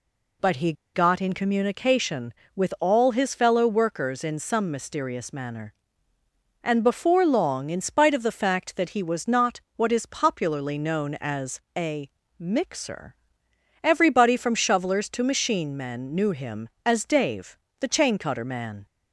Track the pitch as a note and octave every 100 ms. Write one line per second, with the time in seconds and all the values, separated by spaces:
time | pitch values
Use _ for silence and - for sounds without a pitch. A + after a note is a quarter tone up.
0 | _ _ _ _ F#3+ C3+ E3+ D3+ _ -
1 | F3 F3+ F#3+ F#3 G3 G3 G3 G3 B3+ B3+
2 | - C#3+ A#2+ - _ - F#3 - F3+ A3
3 | B3+ A#3 C#4 - A#3 A#3 A#3 G#3+ A3+ -
4 | C3 C3 D#3+ D3+ - A3+ F#3+ C#3 - D#3
5 | C3 B2 - C#3+ B2 A2+ G#2+ _ _ _
6 | _ _ _ _ _ _ - A#3 A3+ -
7 | E4+ F4+ F4 A#3+ D#3 C3 C#3+ F3 - -
8 | D4+ C#4 A3+ - G3+ F#3 - - F3 G#3+
9 | E3 E3 - B3 A#3+ - _ - A3+ A#3
10 | - - D#4 - F3+ D3 C#3+ D3 D3+ D#3+
11 | C#3+ D3+ D3 C#3 C3 - _ - E3 D3+
12 | C#3 _ _ _ F3 A#3+ F#4 - - -
13 | - _ _ _ _ _ _ _ D4 D#4+
14 | E4 B3+ A#3+ B3 A#3+ A3+ - G3 F#3 G3
15 | - - B3 C#4 - G3 D3 C#3 B2+ A#2+
16 | C3 E3 G#3 C#3 C3 G#2+ A2+ _ A#3+ A#3
17 | - D4 F3+ G#2 - - _ _ C4 -
18 | C#4 G3+ - B2 A#2+ B2+ A2+ G#2 G2 _
19 | _